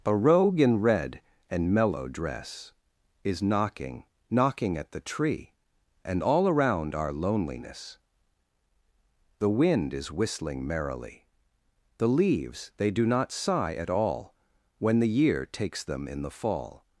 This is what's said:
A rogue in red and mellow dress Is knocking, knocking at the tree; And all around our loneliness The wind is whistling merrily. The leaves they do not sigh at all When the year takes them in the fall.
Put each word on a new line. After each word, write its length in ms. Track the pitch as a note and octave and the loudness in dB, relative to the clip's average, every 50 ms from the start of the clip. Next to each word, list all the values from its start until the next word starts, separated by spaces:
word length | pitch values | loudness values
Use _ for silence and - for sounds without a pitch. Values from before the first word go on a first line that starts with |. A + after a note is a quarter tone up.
| _ | _
A 120 | G#2+ G#2+ | 2 2
rogue 440 | G#2 G#2 D3 E3 F3+ F#3+ G3+ F#3 D#3+ | 4 6 6 6 6 6 4 4 6
in 220 | C#3+ B2 A#2 G2+ | 6 6 6 4
red 400 | G#2 A#2 A2 F2+ D2 C2 C2 - _ _ _ _ _ _ | 4 4 4 2 0 -4 -8 -14 _ _ _ _ _ _
and 220 | F2+ F2 E2+ F2 G2 | -2 0 2 4 4
mellow 340 | A2 A2+ G#2 E2 C#2 C2 | 4 4 2 0 -2 -6
dress 680 | C2 C2 D#2 D#2+ D#2+ B1+ A1 - - - - - - _ _ _ _ _ _ _ _ _ _ _ | -8 -6 -6 -6 -6 -6 -8 -10 -12 -14 -14 -16 -20 _ _ _ _ _ _ _ _ _ _ _
Is 200 | G2+ F#2 E2 G2+ | -4 -2 0 0
knocking, 600 | G2 G#2+ G2+ G#2+ G2+ _ - C2+ C2 B1 - - _ _ _ _ _ | 2 2 2 0 -2 _ -8 -10 -10 -10 -12 -16 _ _ _ _ _
knocking 440 | A2 B2 B2+ C3+ B2+ - A#2+ G2 E2+ | 2 2 2 2 0 -2 -2 -2 -2
at 160 | D#2 C#2 _ - | -2 -6 _ -10
the 60 | - | -12
tree; 540 | - - - - D3+ D#3 A2+ - - _ _ _ _ _ _ _ _ _ _ _ _ | -10 -8 -6 -4 -2 -2 -2 -4 -10 _ _ _ _ _ _ _ _ _ _ _ _
And 200 | - F#2 F2+ D#2 | -4 -2 0 2
all 240 | A2 C#3+ F3 F#3+ | 2 2 2 2
around 480 | G3 D#3+ D3 C#3 B2+ G#2 E2+ D#2 D2+ C#2+ | 2 2 2 2 2 0 0 -2 -4 -4
our 180 | D2+ D#2 D2+ D2 | -4 -4 -4 -4
loneliness 880 | D2 E2+ G2 A2 G#2+ F2 C#2+ B1+ A#1+ A#1+ A1+ - - - - - _ _ _ _ _ _ _ _ _ _ _ _ _ _ _ _ _ _ _ _ _ _ _ _ _ _ _ _ | -2 -2 0 0 0 -2 -4 -6 -8 -12 -14 -14 -16 -16 -18 -20 _ _ _ _ _ _ _ _ _ _ _ _ _ _ _ _ _ _ _ _ _ _ _ _ _ _ _ _
The 120 | _ G#2 G#2 | _ 0 2
wind 440 | G#2 A#2 D#3 F#3 E3 A2+ D2+ C2 C2+ | 2 4 4 4 4 2 0 -2 -4
is 180 | C#2 C#2+ - | -6 -8 -6
whistling 540 | D2+ D#2+ A2 - - - E2 D2+ C#2 C2 C2 | -2 -2 -2 -2 -2 -6 -6 -6 -6 -6 -4
merrily. 600 | C#2+ E2 D#2+ D2+ C#2 C2 B1 A#1+ A1 - - _ _ _ _ _ _ _ _ _ _ _ _ _ _ _ - | -4 -4 -2 -4 -4 -6 -8 -10 -14 -16 -20 _ _ _ _ _ _ _ _ _ _ _ _ _ _ _ -2
The 80 | A#2 | 0
leaves 640 | A#2 B2+ D3 G3 G3+ C#3+ E2+ C2 A#1+ B1 - - - _ | 2 2 4 4 2 2 0 -2 -8 -10 -14 -16 -18 _
they 120 | _ G2+ G#2 | _ -2 0
do 160 | F#2+ A2 A#2 | 2 2 2
not 260 | A2+ A#2+ B2+ C3 - | 2 2 0 0 -4
sigh 440 | - - - - F#3 D#3+ G2 E2 E2 | -6 -6 -2 0 0 0 0 -2 -4
at 160 | - E2+ F2 | -4 -4 -2
all 420 | F2 G2 A2 G2 C#2 A#1 A2+ - _ _ _ _ _ _ _ _ _ _ | 0 0 0 0 -2 -4 -8 -14 _ _ _ _ _ _ _ _ _ _
When 200 | G#2 A2 A2+ A#2 | 0 2 4 4
the 100 | A#2 A2+ | 2 2
year 360 | G#2+ C3 D#3 D3 F2 C2+ C2 | 2 2 2 2 2 0 -4
takes 380 | - - - G#2+ F2+ - - - | -8 -6 -6 -6 -6 -6 -8 -8
them 240 | - D2 C2 C#2+ | -6 -6 -6 -6
in 160 | B1 C#2 C#2+ C#2+ | -8 -8 -6 -8
the 80 | C#2+ | -8
fall. 540 | - - - A2+ F#2+ D2 B1 G1+ - - _ _ _ _ | -8 -4 -4 -2 -2 -2 -6 -10 -14 -20 _ _ _ _